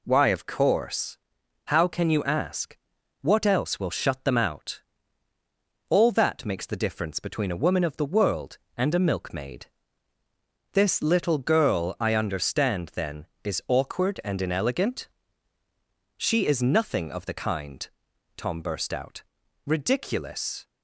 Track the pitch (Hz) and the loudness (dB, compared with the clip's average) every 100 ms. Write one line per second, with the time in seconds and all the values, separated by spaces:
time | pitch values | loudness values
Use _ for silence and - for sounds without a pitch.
0 | - 131 131 92 - - 139 87 - - | 2 2 4 2 -4 2 2 2 -2 -8
1 | - - _ _ _ _ - 156 175 - | -8 -12 _ _ _ _ 0 2 2 0
2 | 165 156 - 151 90 - - - _ _ | 2 2 0 -2 -4 -8 -10 -14 _ _
3 | _ _ 139 214 208 185 87 - 92 - | _ _ 0 2 4 2 0 -4 -4 0
4 | 139 127 - 123 101 76 - - _ _ | 0 0 0 2 0 -4 -12 -14 _ _
5 | _ _ _ _ _ _ _ _ _ 180 | _ _ _ _ _ _ _ _ _ 4
6 | 233 226 156 - 104 95 - 95 101 - | 6 4 2 0 -6 -6 -4 -2 -2 -2
7 | 80 - 101 - 98 87 156 185 170 - | -6 -4 -8 -4 -2 0 2 2 0 -2
8 | 143 196 175 82 69 - _ - 135 175 | 0 2 2 0 -6 -16 _ -2 0 2
9 | 180 101 - 78 69 64 - _ _ _ | 2 0 -4 -10 -10 -12 -16 _ _ _
10 | _ _ _ _ _ _ _ 196 202 - | _ _ _ _ _ _ _ 2 2 2
11 | 151 175 175 151 127 160 143 92 85 - | 2 2 2 -2 2 4 4 2 0 -2
12 | 110 110 107 92 - - 135 95 87 - | 0 2 0 -2 -2 0 2 0 -4 -4
13 | 78 76 78 _ 104 95 - 127 135 - | -6 -6 -14 _ -6 -6 0 0 0 -2
14 | 185 190 101 98 92 90 110 127 208 254 | -2 -2 -6 -2 -2 0 0 0 -2 -2
15 | - _ _ _ _ _ _ _ _ _ | -16 _ _ _ _ _ _ _ _ _
16 | _ _ - 226 151 131 123 185 - 104 | _ _ 0 0 2 2 4 2 0 -4
17 | 82 90 - - - 82 71 67 - _ | -4 -6 -8 -6 -4 -4 -6 -12 -16 _
18 | _ _ _ - 101 82 82 78 - 71 | _ _ _ -8 -6 -4 -4 -6 -6 -6
19 | 69 - _ _ _ _ - 156 139 269 | -8 -16 _ _ _ _ -4 -4 0 -2
20 | - 101 71 - - - - _ | 0 -4 -4 -8 -10 -10 -16 _